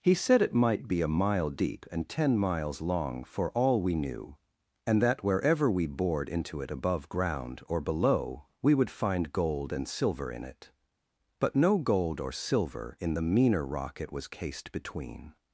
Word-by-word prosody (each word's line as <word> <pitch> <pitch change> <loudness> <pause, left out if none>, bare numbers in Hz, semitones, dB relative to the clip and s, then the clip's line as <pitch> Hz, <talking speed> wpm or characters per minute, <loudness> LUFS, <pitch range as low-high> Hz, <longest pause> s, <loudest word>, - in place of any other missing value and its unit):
He 180 +1 +7
said 255 +7 +5
it - - +2
might 120 -3 +3
be 90 -2 0
a 80 +1 +1
mile 95 -7 +1
deep 70 - -3
and 85 -1 -4
ten 150 -6 +2
miles 80 -8 -1
long, 80 -7 -2
for - - -3
all 125 -3 +3
we 90 -1 +1
knew; 70 -5 -5 0.5
and 110 -1 +3
that 120 0 +2
wherever 140 +10 +3
we 90 -5 +1
bored 75 -1 -2
into 80 -2 -4
it 70 - -8
above 75 +1 -2
ground 70 -9 -3
or 85 0 -1
below, 80 +2 0 0.2
we 145 +3 +7
would 135 -3 +3
find 90 -7 -2
gold 75 -6 -2
and - - -4
silver 70 -1 -2
in - - -9
it, - - -15 0.7
but - - 0
no 180 +9 +5
gold 90 - +1
or - - -5
silver - - -2
in 80 -3 -2
the 80 - -1
meaner 95 - +3
rock - - -6
it - - -7
was 70 -2 -7
cased - - -9
between. - - -9
85 Hz, 185 wpm, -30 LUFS, 75-115 Hz, 0.7 s, He